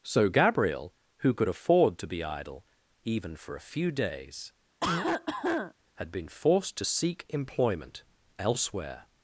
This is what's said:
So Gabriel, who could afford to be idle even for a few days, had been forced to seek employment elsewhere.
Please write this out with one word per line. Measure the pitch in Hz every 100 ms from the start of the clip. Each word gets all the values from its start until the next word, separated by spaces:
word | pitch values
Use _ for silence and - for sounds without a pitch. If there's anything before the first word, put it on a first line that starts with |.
So | - 127 101
Gabriel, | 123 190 233 95 69 71 _ _ _
who | 139
could | 120 104
afford | 87 - 175 123 87
to | 82
be | 87
idle | 80 73 71 67 _ _ _ _
even | 117 113 90
for | 80 -
a | 71
few | - 147 175
days, | 139 101 69 67 - - _ _ _ - - - 339 - - 359 339 185 _ _ -
had | 80
been | 90 80
forced | - 147 190 - -
to |
seek | - - 170 175 -
employment | 143 131 - 120 87 64 - _ _ _ -
elsewhere. | 98 123 - 98 73 62 - _